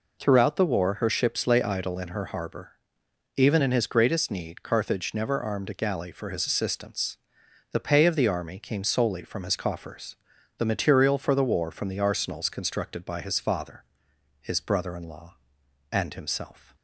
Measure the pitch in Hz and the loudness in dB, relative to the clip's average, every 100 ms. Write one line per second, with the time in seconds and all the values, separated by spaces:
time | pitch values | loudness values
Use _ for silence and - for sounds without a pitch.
0 | _ _ - 127 127 - 175 113 92 101 | _ _ 6 8 6 4 2 4 2 2
1 | 113 - 117 - - 120 104 95 92 90 | 0 2 0 0 2 2 2 -2 -2 -4
2 | 87 98 95 90 82 80 90 _ _ _ | -4 -6 -6 -6 -6 -10 -16 _ _ _
3 | _ _ _ - 139 156 135 127 - 120 | _ _ _ 2 4 4 2 0 2 4
4 | 120 160 - 98 82 85 - 113 - 98 | 4 2 -2 -6 -8 -14 0 0 2 -2
5 | - 110 113 139 110 101 98 98 107 92 | -2 -4 -2 -2 -2 -4 -6 -4 -2 -2
6 | 87 - 104 90 - - 107 - - - | -6 -8 -8 -6 -4 -2 -2 -4 -10 -8
7 | - - _ _ _ _ _ - - 147 | -8 -8 _ _ _ _ _ -6 2 4
8 | 170 151 117 87 82 95 - 104 101 - | 4 4 2 2 -4 -10 -6 -4 -2 0
9 | 117 90 - 90 92 - 110 85 - - | 0 0 -8 -10 -6 -2 -2 -4 -10 -14
10 | - - _ _ _ _ 113 107 - 135 | -18 -18 _ _ _ _ -2 2 4 6
11 | 135 139 - 135 131 95 80 - 98 95 | 6 2 0 0 2 0 -2 -4 -6 0
12 | 101 101 - 78 - - 92 - 90 87 | 0 0 -4 -6 -6 -6 -4 -4 -6 -8
13 | 90 85 87 - - 87 76 - _ _ | -8 -8 -4 -4 -2 -2 -4 -14 _ _
14 | _ _ _ _ - 90 - 95 87 87 | _ _ _ _ -6 -6 0 -2 -2 -8
15 | 82 76 85 _ _ _ _ _ _ 104 | -10 -14 -18 _ _ _ _ _ _ -4
16 | 85 90 76 - 85 - _ _ | -2 -8 -8 -8 -8 -14 _ _